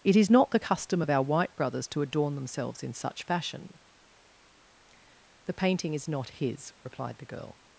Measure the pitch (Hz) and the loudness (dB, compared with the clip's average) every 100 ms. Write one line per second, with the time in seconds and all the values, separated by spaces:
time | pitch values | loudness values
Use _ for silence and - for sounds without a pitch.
0 | 196 196 196 247 - 226 - 180 - 180 | 6 6 8 8 6 2 0 -2 0 0
1 | 151 139 135 156 180 - 131 127 127 151 | 2 2 4 2 0 -2 -2 -2 -6 -4
2 | 143 151 147 143 131 - 123 - 127 120 | -2 0 0 -2 -6 -6 -6 -8 -10 -6
3 | 131 - - 175 - 139 - - _ _ | -8 -8 -4 -4 -4 -10 -16 -20 _ _
4 | _ - _ _ _ _ _ _ - - | _ -20 _ _ _ _ _ _ -20 -20
5 | - - _ _ - - 190 185 165 151 | -20 -20 _ _ -10 -2 0 0 -2 -4
6 | - 147 131 - 135 - - - - - | -4 -6 -6 -4 -4 -4 -14 -16 -16 -10
7 | 123 117 123 - - - _ | -10 -10 -14 -14 -14 -18 _